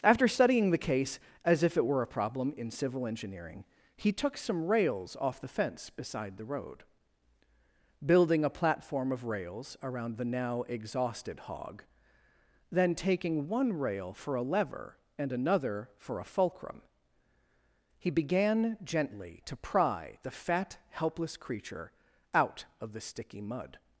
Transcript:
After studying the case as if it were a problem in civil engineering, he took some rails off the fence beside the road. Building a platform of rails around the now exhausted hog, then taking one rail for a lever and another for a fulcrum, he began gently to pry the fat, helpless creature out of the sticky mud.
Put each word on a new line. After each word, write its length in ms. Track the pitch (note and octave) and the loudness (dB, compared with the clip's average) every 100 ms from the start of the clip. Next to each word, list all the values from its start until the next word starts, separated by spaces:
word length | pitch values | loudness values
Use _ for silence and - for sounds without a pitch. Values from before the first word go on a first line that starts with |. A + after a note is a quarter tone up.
After 240 | G3+ A#3 B3 | 6 6 4
studying 440 | - B3 B3 G3 | 6 6 6 4
the 80 | E3 | 2
case 400 | - C3 C3+ - - _ | 2 0 0 -6 -16 _
as 160 | E3+ E3+ | 4 6
if 160 | E3 E3+ | 6 4
it 80 | |
were 160 | B2 C3+ | 4 2
a 160 | A#2 - | 0 0
problem 360 | G#2 C3 C3 D3+ | -2 0 -4 -4
in 140 | A#2 | -8
civil 340 | - C3+ B2+ | -4 -4 -2
engineering, 600 | A#2+ A2 G#2 F#2+ E2 E2 - _ _ | -4 -4 -8 -10 -12 -14 -18 _ _
he 160 | - G#3 | 0 0
took 240 | G3+ C#4+ | 2 -2
some 300 | - - F3+ | -2 -4 -2
rails 500 | E3 A3+ E3+ G2+ F2+ - | 2 4 4 0 -6 -2
off 220 | C3+ B2+ | -2 -2
the 60 | C3 | -8
fence 440 | - C3+ - - | -2 -2 -4 -14
beside 460 | - A2 A#2+ G#2 G2 | -12 -8 -6 -8 -10
the 80 | |
road. 380 | A2 C#3 F2 B1+ - _ _ _ _ _ _ _ _ _ _ _ | -6 -6 -6 -14 -20 _ _ _ _ _ _ _ _ _ _ _
Building 400 | C#3+ F3+ E3+ D#3+ | 6 6 8 4
a 60 | D3 | 2
platform 600 | - E3 - - C#3 C3 | 2 0 0 -2 -2 -2
of 140 | B2+ | -2
rails 520 | A#2 G#2 F2 G2+ C3+ - | -2 -4 -4 -8 -12 -10
around 340 | C3+ B2 A#2 A2+ | -8 -4 -6 -4
the 80 | |
now 380 | B2 B2 B2 B2 | -2 -2 -2 -4
exhausted 760 | B2 A#2+ A2 C3 B2 G#2+ - E2 | -4 -6 -4 -2 -2 -4 -10 -10
hog, 420 | - F#2 - G#2 - _ _ _ _ _ _ _ _ | -10 -10 -10 -14 -20 _ _ _ _ _ _ _ _
then 240 | E3 F3+ | 2 2
taking 520 | E3+ G3 F3+ F3 D#3+ D3 | 2 0 0 0 -2 0
one 260 | A#3 C4 | 0 0
rail 380 | E3+ B2+ G2 F#2 | 2 0 -2 -4
for 220 | - - | -8 -4
a 80 | C3 | -2
lever 560 | B2+ F#3 D#3+ - G#1+ - _ - | 0 0 0 -6 -12 -16 _ -6
and 120 | C#3 | -4
another 580 | B2 C#3 F#3+ C3 G2+ A#2+ _ | 0 2 2 2 -4 -8 _
for 220 | - G#2 | -6 -6
a 60 | |
fulcrum, 560 | - - F3+ - - - _ _ _ _ _ _ _ _ _ _ _ _ | -2 2 2 0 -14 -14 _ _ _ _ _ _ _ _ _ _ _ _
he 100 | F3+ | 0
began 680 | D3 C#3+ F3+ G#3 A3 A3+ A3 | 0 2 2 4 2 0 -4
gently 600 | D#3+ D#3+ C#3 G#2 F2+ E2+ | -2 -2 -2 -4 -12 -12
to 100 | - | -12
pry 640 | - - G3 D3+ F#2 D2 - | -12 0 2 4 0 -8 -12
the 80 | C3 | -12
fat, 480 | - - F3 G3 - _ | -8 -2 -2 -2 -12 _
helpless 480 | - D#3+ D#3+ D#3+ - | -4 -4 -2 -6 -6
creature 540 | - A2 - F2 E2 _ _ _ _ | -8 -8 -6 -12 -12 _ _ _ _
out 320 | E3 C3+ - - _ | 2 2 -2 -18 _
of 140 | A2+ | -10
the 80 | G#2+ | -10
sticky 400 | - - A2 G#2 | -10 -12 -12 -10
mud. 360 | G#2 B2 C#2+ C2 _ _ | -8 -8 -10 -16 _ _